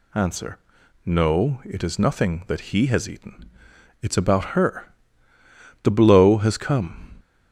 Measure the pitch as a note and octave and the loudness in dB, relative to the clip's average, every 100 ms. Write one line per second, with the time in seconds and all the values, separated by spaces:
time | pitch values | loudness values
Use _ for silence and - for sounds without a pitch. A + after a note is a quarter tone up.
0 | _ G#2+ F2+ - - - _ _ _ _ | _ -4 -4 -4 -12 -16 _ _ _ _
1 | - E2+ D#2+ D#2+ B2+ B2+ G#3 F#2+ F2 - | -2 0 2 2 0 -4 -10 -6 -6 -2
2 | A2+ - G#2 E2 - D#2+ - G2 C3+ G#2+ | -2 0 -4 -4 -8 -8 -4 -2 0 -2
3 | - - - - - - - - _ _ | -4 -16 -20 -20 -20 -20 -20 -20 _ _
4 | G#2+ - F#2 F#2+ - F3+ F3 - - _ | -4 -2 0 0 0 -2 -2 -4 -20 _
5 | _ _ _ _ _ - - _ B2 G#2 | _ _ _ _ _ -20 -20 _ -2 4
6 | A2 G2 F#2+ G#2+ A2 - - C#3 E2 - | 6 8 8 4 0 -4 -4 -4 -4 -12
7 | - - _ _ _ | -20 -20 _ _ _